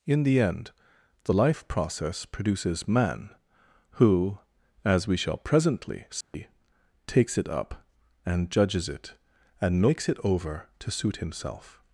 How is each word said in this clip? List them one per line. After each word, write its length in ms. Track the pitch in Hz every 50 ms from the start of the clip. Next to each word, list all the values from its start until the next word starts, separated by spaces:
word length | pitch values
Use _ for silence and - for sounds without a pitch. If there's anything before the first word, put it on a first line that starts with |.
| _
In 180 | - 143 151 147
the 160 | 135 135 131
end 320 | 117 92 82 - - - _ _ _ _ _ _ _ _ _ _ _
the 80 | -
life 360 | 95 95 117 151 160 - -
process 580 | _ - - 80 - - - 80 76 - - -
produces 640 | _ - - 101 107 101 - - 95 85 80 -
man, 480 | - 107 123 123 87 60 57 101 101 - _ _ _ _ _ _ _ _ _ _ _
who, 460 | _ - 127 107 95 87 90 98 98 - _ _ _ _ _ _ _ _ _
as 200 | 104 95 90 -
we 120 | 98 92
shall 180 | 87 - - 78
presently 720 | - _ - 147 156 160 170 123 - - - - - - _
see, 380 | - - - _ - - - - _ _ _ _ _ _ _ _ _ _ _
takes 300 | - - 131 120 - -
it 120 | 107 - -
up, 340 | - 65 - _ - - _ _ _ _ _ _ _ _ _
and 240 | 90 87 90 87 87
judges 380 | - 107 101 98 101 90 82
it, 280 | - 69 - - - - _ _ _ _ _ _ _ _ _
and 220 | 104 90 90 90
makes 260 | 95 127 160 - -
it 100 | - 151 - -
over 460 | 101 95 87 87 78 78 80 - _ _ _
to 100 | - -
suit 280 | - - - 107 95
himself. 640 | - - 82 - - - - - - - - - _ _ _